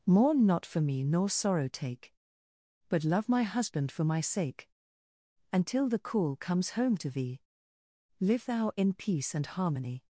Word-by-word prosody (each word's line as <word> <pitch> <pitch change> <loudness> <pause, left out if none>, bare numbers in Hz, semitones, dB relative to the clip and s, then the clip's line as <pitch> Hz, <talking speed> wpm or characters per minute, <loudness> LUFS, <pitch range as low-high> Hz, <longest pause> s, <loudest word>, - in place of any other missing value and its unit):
Mourn 235 +7 +7
not 175 -4 +3
for 165 - -2
me 135 -3 0
nor 170 +8 +2
sorrow 185 -8 +2
take 125 -2 -9 0.8
But 170 -3 +1
love 185 +9 +1
my 245 0 +4
husband 200 - -2
for 165 - -3
my 160 +1 +1
sake 160 -4 -3 0.8
Until 250 +9 +2
the 230 -3 0
call 175 -12 -1
comes 180 +5 -1
home 240 -1 +1
to 150 -3 -5
thee, 130 -1 -6 0.8
Live 225 +5 +2
thou 230 -4 0
in 195 -1 +2
peace 180 - -2
and 145 -2 -1
harmony.'" 135 -7 -4
180 Hz, 160 wpm, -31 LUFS, 145-215 Hz, 0.8 s, Mourn